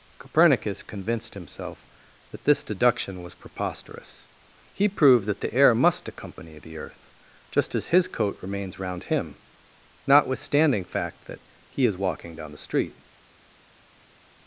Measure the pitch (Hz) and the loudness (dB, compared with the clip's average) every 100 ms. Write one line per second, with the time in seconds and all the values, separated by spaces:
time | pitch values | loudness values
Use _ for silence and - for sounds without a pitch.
0 | _ _ - - 170 127 104 98 - 101 | _ _ -2 4 4 4 0 -6 -8 -6
1 | 95 117 - 98 82 - 87 85 - - | -4 -4 -4 -10 -10 -8 -8 -10 -18 -20
2 | - - _ - - 147 - 95 120 - | -20 -20 _ -4 0 0 0 2 2 2
3 | - 92 87 - - - 101 87 - - | -6 -6 -10 -12 -14 -4 -4 -4 -12 -14
4 | - - - _ _ _ - - 202 208 | -14 -20 -20 _ _ _ -20 -2 -2 6
5 | 147 123 101 98 113 120 139 113 165 - | 6 6 4 -4 -2 4 4 6 2 2
6 | - - 92 - 82 78 80 80 73 - | -10 -10 -12 -10 -12 -12 -10 -8 -10 -12
7 | - _ - - _ - - 113 - 180 | -20 _ -20 -20 _ -2 0 -4 2 2
8 | 175 - 104 - 95 98 95 92 92 90 | 2 -2 -2 -2 -6 -4 -6 -6 -6 -6
9 | - 156 80 73 _ _ _ _ _ _ | -2 -2 -2 -12 _ _ _ _ _ _
10 | - 143 143 131 - 147 156 107 90 101 | 4 4 4 -6 0 2 4 2 -2 -4
11 | 87 - - - _ _ _ - 123 92 | -4 -8 -14 -14 _ _ _ 0 0 2
12 | 95 80 85 80 78 76 - 147 87 - | -2 -4 -8 -10 -10 -12 -4 -2 -2 -8
13 | - _ _ _ _ _ _ _ _ _ | -20 _ _ _ _ _ _ _ _ _
14 | _ _ _ _ | _ _ _ _